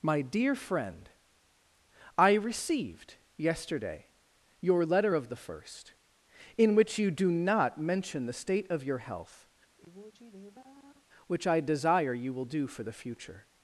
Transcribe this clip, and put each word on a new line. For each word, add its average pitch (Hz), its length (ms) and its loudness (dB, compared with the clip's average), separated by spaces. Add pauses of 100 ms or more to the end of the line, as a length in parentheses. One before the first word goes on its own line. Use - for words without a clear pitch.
MY 151 200 2
DEAR 233 320 0
FRIEND: 98 560 -6 (1040)
I 190 160 8
received, 214 840 -2 (200)
yesterday, 151 720 -4 (520)
your 175 240 4
letter 185 320 2
of 131 140 0
the 117 80 -8
first; - 560 -14 (640)
in 220 180 6
which 208 240 6
you 202 140 2
do 180 180 2
not 170 480 2
mention 160 480 -2
the 120 60 -4
state 190 380 -2
of 160 120 -2
your 135 180 -4
health, 92 500 -12 (1800)
which 175 200 -2
I 165 140 4
desire 151 540 0
you 123 180 -6
will 127 140 -6
do 139 200 -4
for - 160 -12
the 110 140 -8
future. 101 480 -12 (180)